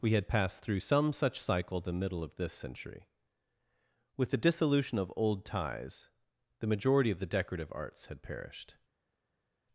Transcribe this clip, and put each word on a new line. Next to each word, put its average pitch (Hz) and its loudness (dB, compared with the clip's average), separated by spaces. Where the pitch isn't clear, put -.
We 110 4
had 104 2
passed 95 0
through 101 0
some 147 2
such 139 -2
cycle 90 0
the 90 -4
middle 90 -2
of 76 -8
this 90 -4
century. - -12
With 127 2
the 131 2
dissolution 143 4
of 92 0
old 104 2
ties 67 -4
the 110 -2
majority 120 4
of 90 -2
the 92 -2
decorative 85 -2
arts - -8
had 71 -12
perished. - -12